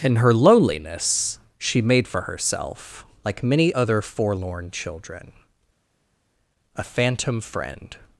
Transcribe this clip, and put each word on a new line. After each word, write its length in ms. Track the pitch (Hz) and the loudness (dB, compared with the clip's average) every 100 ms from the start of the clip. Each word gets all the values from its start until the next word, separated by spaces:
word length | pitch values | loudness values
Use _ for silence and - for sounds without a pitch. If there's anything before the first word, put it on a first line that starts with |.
In 120 | 139 | 2
her 180 | 117 123 | 4 4
loneliness 1040 | 113 156 233 127 78 78 85 - - - - _ _ | 6 8 8 6 0 -8 -6 -2 -2 -4 -8 _ _
she 200 | - 131 | -2 0
made 280 | 110 127 - | 4 2 2
for 140 | 92 | -6
herself, 840 | - 90 - - 71 - - - - _ | -6 -4 -4 -4 -6 -10 -18 -20 -20 _
like 200 | 107 - | -8 -4
many 280 | 123 147 165 | 0 2 2
other 280 | 127 117 107 | 2 0 0
forlorn 680 | - - 104 98 92 87 87 | -2 -4 -2 -2 -4 -8 -10
children, 640 | - 87 80 - 90 - _ _ _ _ _ _ _ _ _ _ _ _ _ _ - | -10 -10 -12 -14 -18 -18 _ _ _ _ _ _ _ _ _ _ _ _ _ _ -14
a 60 | |
phantom 580 | - - 123 123 - 117 | -8 -2 -2 0 -4 -4
friend. 560 | - - 65 - - - - | -6 -8 -10 -12 -18 -20 -20